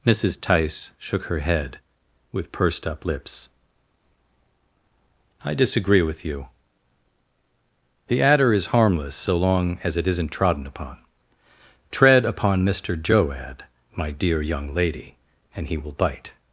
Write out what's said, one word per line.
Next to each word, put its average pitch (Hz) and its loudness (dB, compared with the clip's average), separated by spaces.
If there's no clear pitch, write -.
Missus 107 2
Tice - 0
shook - -6
her 82 -4
head 73 -2
with 92 -8
pursed - -2
up 78 -8
lips. - -8
"I 151 -6
disagree 101 2
with 80 -6
you. 69 -8
The 131 0
adder 139 4
is 95 0
harmless 92 2
so 90 0
long 90 2
as 85 -2
it 85 -2
isn't 85 -2
trodden 78 0
upon. 67 -14
Tread 131 6
upon 98 0
Mister 95 -2
Joad, 71 0
my 76 -6
dear 80 0
young 73 -6
lady, 82 -4
and 82 -8
he 78 -4
will 73 -10
bite." - -4